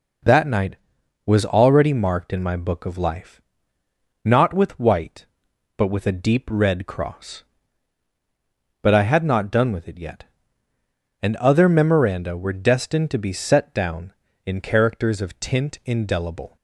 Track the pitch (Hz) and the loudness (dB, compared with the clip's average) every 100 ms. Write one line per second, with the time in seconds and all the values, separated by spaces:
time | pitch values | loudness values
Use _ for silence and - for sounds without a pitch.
0 | _ _ - 143 151 107 95 - _ _ | _ _ 2 2 2 -2 -4 -8 _ _
1 | _ _ - 104 101 104 127 143 147 135 | _ _ 0 2 2 4 6 6 2 0
2 | 95 87 - 95 90 87 87 85 90 90 | -2 -2 -4 -6 -4 -4 -4 -6 -6 -4
3 | 87 85 - _ _ _ _ _ _ _ | -6 -6 -18 _ _ _ _ _ _ _
4 | _ _ 110 123 170 180 196 - 117 90 | _ _ 2 2 2 0 -2 0 0 0
5 | 80 - _ _ _ _ _ - 101 101 | -4 -18 _ _ _ _ _ -4 -2 -2
6 | 104 92 110 120 - 107 101 90 95 - | -4 -2 -2 -2 -2 0 0 0 -8 -8
7 | 69 - - - _ _ _ _ _ _ | -10 -10 -18 -20 _ _ _ _ _ _
8 | _ _ _ _ _ _ _ _ 104 104 | _ _ _ _ _ _ _ _ 2 4
9 | 104 160 160 113 101 117 127 95 92 85 | 4 0 0 -2 0 -2 -2 -4 -10 -14
10 | 78 - - _ _ _ _ _ _ _ | -14 -14 -20 _ _ _ _ _ _ _
11 | _ _ 101 107 127 143 180 160 151 160 | _ _ -4 0 2 6 6 4 4 4
12 | 113 92 87 87 95 95 101 127 - 160 | 2 0 -6 -6 -6 0 0 0 0 -4
13 | 160 117 101 92 - 143 - - 90 85 | -2 -4 -4 -8 0 0 0 -4 -4 -6
14 | 92 _ _ _ - 95 - 110 113 - | -12 _ _ _ -8 -8 0 2 2 0
15 | 113 101 95 - - 127 143 - - 117 | -4 -2 -6 -10 -4 -4 -4 -8 -6 -4
16 | 104 90 85 80 - _ | -2 -4 -4 -10 -14 _